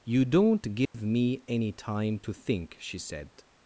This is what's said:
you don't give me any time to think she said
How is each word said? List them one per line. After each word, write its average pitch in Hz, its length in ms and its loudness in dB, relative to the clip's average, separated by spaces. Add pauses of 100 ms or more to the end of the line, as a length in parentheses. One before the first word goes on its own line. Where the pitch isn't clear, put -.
you 123 220 4
don't 180 500 4
give 117 280 -2
me 123 440 2
any 117 240 0
time 107 520 -2
to 107 100 -6
think 90 480 -4
she - 200 -12
said 78 320 -10 (340)